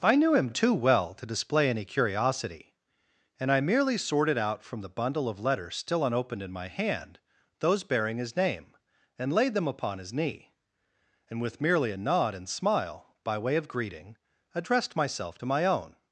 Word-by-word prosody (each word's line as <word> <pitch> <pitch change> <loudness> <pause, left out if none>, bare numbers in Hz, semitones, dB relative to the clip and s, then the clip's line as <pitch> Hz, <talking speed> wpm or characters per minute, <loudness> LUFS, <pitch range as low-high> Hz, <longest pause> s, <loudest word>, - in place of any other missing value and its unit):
I - - +7
knew 315 +2 +6
him 130 - +4
too 230 - +3
well 125 - +4
to - - -13
display 140 +6 +2
any 110 -4 -2
curiosity, 120 +6 -1 0.7
and 130 +1 +1
I 135 0 +5
merely 250 - +3
sorted 150 -5 +2
out 105 -1 -1
from 120 -4 -9
the 95 - -11
bundle 125 - -2
of 105 -3 -8
letters 135 +4 -1
still 170 -2 -1
unopened 125 -5 -1
in 95 -1 -8
my 90 0 -8
hand 90 - -4 0.4
those 185 +5 +2
bearing 115 -3 0
his 120 -1 -5
name, 185 -1 -1 0.4
and 130 +2 -2
laid 240 - +3
them 200 -7 0
upon 130 -8 -4
his 95 0 -11
knee, 150 +2 -4 0.8
and 115 - -6
with 120 +2 -5
merely 155 -7 +3
a 100 - -8
nod 135 - +1
and 95 -1 -11
smile, - - -1
by 110 -1 -1
way 125 +7 0
of 160 -1 0
greeting, 110 -4 -7 0.4
addressed 245 +8 0
myself 135 - -2
to 125 - -11
my 140 +6 +2
own. 190 - 0
130 Hz, 185 wpm, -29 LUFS, 110-160 Hz, 0.8 s, I